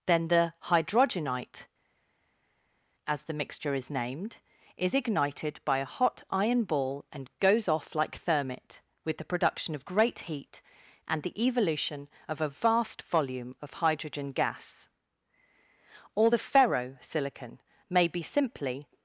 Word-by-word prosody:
Then 165 -2 +3
the 170 -1 +4
"hydrogenite," 170 - +1 1.4
as 150 -2 -2
the 160 - -5
mixture 145 -1 -3
is 135 0 -3
named, 140 - -4 0.4
is 180 0 -1
ignited 155 - 0
by 135 - +2
a 135 0 -4
hot 255 - +1
iron 225 +5 +2
ball 140 -5 -2
and 135 -3 -10
goes 205 +2 +5
off 155 -2 0
like 155 0 0
thermit 140 -6 -2 0.2
with 160 -1 -2
the 160 - -7
production 170 -2 0
of 140 - -11
great 220 +6 +2
heat 150 -4 -9 0.5
and 155 -2 -1
the 210 +6 -1
evolution 160 - 0 0.2
of 155 0 -5
a 155 - +1
vast 230 +10 +1
volume 130 -6 -1
of 145 - -11
hydrogen 155 -3 -1
gas. 135 - -2 1.3
Or 220 +2 +6
the 235 -1 +4
ferro 135 - +4
silicon 140 -5 -5 0.3
may 180 -1 +5
be 170 +1 -4
simply 145 - -1
155 Hz, 135 wpm, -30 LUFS, 140-190 Hz, 1.4 s, Or